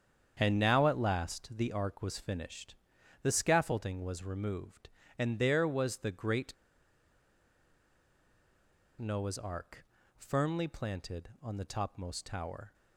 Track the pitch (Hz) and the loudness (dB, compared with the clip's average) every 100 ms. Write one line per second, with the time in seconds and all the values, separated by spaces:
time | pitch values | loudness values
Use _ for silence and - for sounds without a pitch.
0 | _ _ _ - 104 104 107 127 151 127 | _ _ _ 2 4 6 6 6 6 4
1 | 110 92 82 - - 113 117 104 98 - | 2 2 0 -6 -10 -2 -2 0 -2 -2
2 | 98 - - 92 82 - - - _ _ | -6 -4 -4 -4 -6 -12 -16 -20 _ _
3 | - - 135 - - 165 - 117 98 92 | -20 -2 0 2 4 4 4 -2 -2 -4
4 | 90 87 95 95 104 92 92 - - - | -4 -4 -4 -2 -2 -2 -6 -16 -20 -20
5 | - - 120 110 127 151 165 131 131 - | -20 -2 -2 2 4 4 4 2 0 -2
6 | 110 90 110 113 135 - _ _ _ _ | -4 -2 0 0 -2 -14 _ _ _ _
7 | _ _ _ _ _ _ _ _ _ _ | _ _ _ _ _ _ _ _ _ _
8 | _ _ _ _ _ _ _ _ _ - | _ _ _ _ _ _ _ _ _ -6
9 | 110 101 101 95 98 87 - - - _ | -2 0 -2 -4 -6 -6 -8 -20 -20 _
10 | _ _ - 139 151 170 165 - 110 95 | _ _ -2 0 2 0 -2 -4 -4 -4
11 | - 87 - - 120 101 95 107 101 - | -6 -8 -8 -12 -6 -6 -4 -2 -4 -4
12 | 87 - - 92 85 90 104 _ _ | -8 -8 -8 -6 -6 -8 -14 _ _